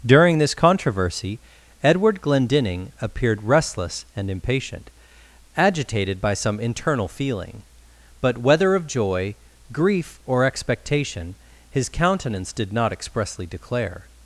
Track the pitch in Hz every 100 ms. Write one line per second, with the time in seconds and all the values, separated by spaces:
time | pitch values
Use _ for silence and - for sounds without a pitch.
0 | 117 139 175 160 147 - 165 190 139 98
1 | 90 - 95 110 - - - - 139 180
2 | 220 202 147 139 120 143 110 90 92 -
3 | 110 - 123 107 107 151 156 - 85 -
4 | - - 98 92 120 131 - - - -
5 | - - - - - - 190 170 131 113
6 | 95 95 104 98 113 104 117 117 - 135
7 | 95 - 139 104 87 110 - - - -
8 | - - 131 117 123 156 190 190 156 127
9 | 98 92 98 104 - _ - 135 180 196
10 | 156 - - 127 131 - - 120 - 147
11 | 143 - 85 95 - - - 139 120 -
12 | 175 190 131 101 92 - 101 110 113 101
13 | - 113 101 - 87 92 - 123 101 87
14 | - -